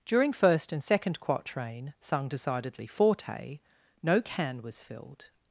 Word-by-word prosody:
During 265 +5 +4
first 175 -9 +4
and 155 -4 -4
second 200 -1 +1
quatrain, 125 +2 -5
sung 140 -3 -2
decidedly 130 -3 -4
forte, 210 - +1 0.4
no 175 +7 +5
can 135 - -4
was 115 -1 -8
filled. - - -16
145 Hz, 130 wpm, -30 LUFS, 130-195 Hz, 0.4 s, no